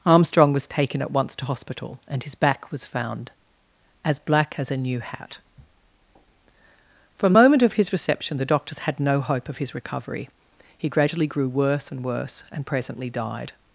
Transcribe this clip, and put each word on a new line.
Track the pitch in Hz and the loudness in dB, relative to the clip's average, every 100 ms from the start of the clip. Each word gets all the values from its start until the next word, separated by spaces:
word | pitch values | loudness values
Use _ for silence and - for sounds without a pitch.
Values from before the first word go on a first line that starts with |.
Armstrong | - 170 165 - 147 | 8 6 6 6 6
was | 139 | 4
taken | - - 143 139 | -2 -2 -2 -2
at | 135 | -2
once | 139 - - | -2 -2 -6
to | |
hospital, | 127 135 - 127 123 139 - | -6 -8 -8 -10 -10 -14 -8
and | 139 | -8
his | 143 | -8
back | - 147 135 - | 0 0 0 -8
was | 139 | -12
found | - 127 117 117 123 _ _ _ _ _ _ _ | -8 -6 -6 -8 -12 _ _ _ _ _ _ _
"as | 160 143 | -4 -4
black | - 151 147 - | 2 2 2 -4
as | 131 | -6
a | 131 | -4
new | 127 123 | -4 -6
hat." | - - - - _ - - _ _ _ _ _ _ _ _ _ _ _ _ _ _ - | -8 -14 -16 -20 _ -20 -20 _ _ _ _ _ _ _ _ _ _ _ _ _ _ 0
From | 196 202 | 6 8
moment | 254 285 | 8 6
of | 240 | 4
his | - 190 | 2 0
reception | 185 - 147 - 143 | 0 -2 -4 -4 -4
the | |
doctors | 131 147 - - | 0 0 0 -6
had | - 139 | -6 0
no | 143 139 | 2 2
hope | 131 131 - | 0 -4 -4
of | 135 | -8
his | 139 | -8
recovery; | - - 127 - - - _ _ _ _ _ | -8 -8 -10 -8 -10 -10 _ _ _ _ _
he | 151 | -2
gradually | 151 147 170 151 | 2 2 0 -2
grew | 147 135 | 0 -2
worse | 127 139 143 - | 0 0 0 -4
and | 135 | -8
worse, | 127 123 131 - - | -6 -6 -6 -10 -10
and | 156 | -10
presently | 135 135 123 123 127 | -4 -4 -4 -8 -6
died. | 123 113 113 123 - _ | -6 -6 -8 -12 -16 _